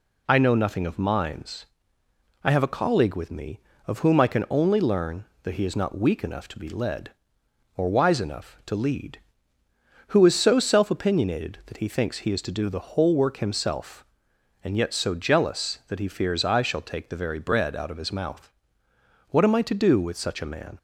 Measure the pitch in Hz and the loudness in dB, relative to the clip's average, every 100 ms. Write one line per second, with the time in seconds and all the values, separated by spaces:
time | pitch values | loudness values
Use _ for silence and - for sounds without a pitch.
0 | _ _ - 135 131 117 107 98 87 85 | _ _ 2 4 6 4 2 0 -4 -2
1 | 98 107 80 80 - - - _ _ _ | 0 0 -2 -8 -14 -18 -20 _ _ _
2 | _ _ _ _ - 147 131 - - 220 | _ _ _ _ 0 2 0 -2 0 4
3 | 110 87 85 78 76 - _ _ - 113 | 2 0 -8 -8 -10 -12 _ _ -10 0
4 | 160 160 123 117 - 139 170 208 147 95 | 4 4 4 2 0 0 2 2 0 0
5 | 82 85 - _ - 87 92 101 92 - | -2 -6 -12 _ -8 -4 -4 -2 -4 0
6 | 123 220 90 78 - - 78 87 117 60 | 0 0 -6 -8 -12 -14 -10 -6 -6 -6
7 | - _ _ _ _ _ _ - 90 110 | -10 _ _ _ _ _ _ -4 0 2
8 | 175 151 80 65 - - - 104 135 131 | 2 2 -2 -8 -16 -20 -6 -2 -2 -4
9 | - - _ _ _ _ _ _ _ _ | -8 -18 _ _ _ _ _ _ _ _
10 | _ 208 180 - - 254 - 208 202 175 | _ 8 8 6 4 4 4 4 4 0
11 | 202 196 98 80 82 - - - 107 - | 0 2 0 -2 -8 -12 -18 -8 -4 -2
12 | 101 - 110 98 - 92 104 90 - - | -2 -2 -4 -4 -4 -4 -4 -4 -4 2
13 | 160 160 135 - 104 98 104 71 - - | 4 4 2 0 -4 -2 -4 -4 -8 -20
14 | _ _ _ _ _ _ 95 101 117 - | _ _ _ _ _ _ -4 -2 -2 -2
15 | - 85 - 156 104 - - - _ 95 | -4 -4 2 2 2 -4 -8 -10 _ -6
16 | 98 - 92 85 85 117 123 82 - 80 | -6 -2 -2 0 0 0 0 -6 -8 -12
17 | - 85 87 80 - 117 76 76 78 82 | -10 -8 -6 -6 -2 0 0 -6 -10 -8
18 | 80 98 90 - _ _ _ _ _ _ | -8 -6 -8 -10 _ _ _ _ _ _
19 | _ _ _ 147 214 226 226 202 208 113 | _ _ _ 2 4 2 0 2 4 4
20 | 87 87 92 - 78 78 78 82 | 2 -4 -8 -6 -10 -10 -12 -16